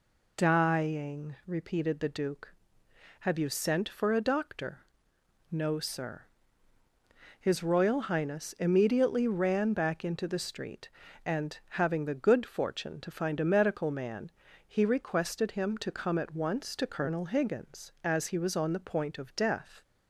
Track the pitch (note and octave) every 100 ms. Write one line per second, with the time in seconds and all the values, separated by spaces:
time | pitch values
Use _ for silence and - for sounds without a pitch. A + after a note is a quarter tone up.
0 | _ _ _ - E3+ E3 E3 E3 D#3 D3+
1 | D3 C#3+ D3+ C#3 - E3+ - F3 D#3+ D3+
2 | D3+ D3 C#3+ C#3+ - - _ _ _ _
3 | - - F#3 D#3+ C#3+ - - D#3+ G#3 -
4 | G#3+ A3 A3 C#4+ - - C3 - _ _
5 | _ _ _ _ _ D#3+ D#3 D#3 - -
6 | B2 - - _ _ _ _ _ _ _
7 | _ _ - - F#3+ F3 E3+ F3 F#3+ C4+
8 | G#3 E3 D3 D3+ - - F3 F#3 G#3+ B3+
9 | C4 B3 A#3+ F3+ F#3 F#3+ G#3+ G3+ D#3+ D#3+
10 | F3 E3+ F3 F3+ - - C3+ - - -
11 | - - - D#3 D3+ - _ - E3+ E3
12 | D3 C#3 - B3 A3+ - A2+ - - D#3
13 | E3 - D#3+ D3+ D#3+ G3+ G#3 G3+ D#3 C#3
14 | B2 A2 - _ - - _ - G#3 C4
15 | - F3 F3 - A3 - F#3+ G#3+ - -
16 | F3+ E3+ - D#3+ D#3 A3+ - - - -
17 | C#3+ E3 E3+ C4 B3+ B2 - - - _
18 | E3+ D#3+ - F3 F3+ F3+ D#3+ F3+ - E3
19 | D3+ D#3 C3 - A3 C3 - - _ _